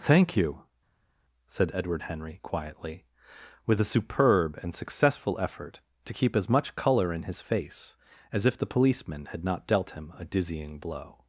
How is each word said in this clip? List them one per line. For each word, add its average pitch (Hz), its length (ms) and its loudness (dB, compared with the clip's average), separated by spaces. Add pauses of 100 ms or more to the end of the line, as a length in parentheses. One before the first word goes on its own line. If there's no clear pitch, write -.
"Thank 165 320 6
you," 80 280 2 (840)
said - 260 0
Edward 87 300 -4
Henry, 80 400 -10
quietly, 80 640 -8 (580)
with 110 160 2
a 104 100 2
superb 104 720 2
and 87 140 -8
successful - 680 0
effort - 400 -8 (240)
to - 80 -10
keep 120 240 0
as 98 140 0
much 135 240 2
colour 95 400 2
in 82 80 -4
his - 180 -6
face - 560 -6 (340)
as 101 140 0
if 123 100 4
the - 200 -6
policeman 123 520 2
had 85 160 -10
not 92 220 0
dealt 98 320 0
him 78 200 -12
a 85 80 -10
dizzying 80 540 -4
blow. 76 500 -10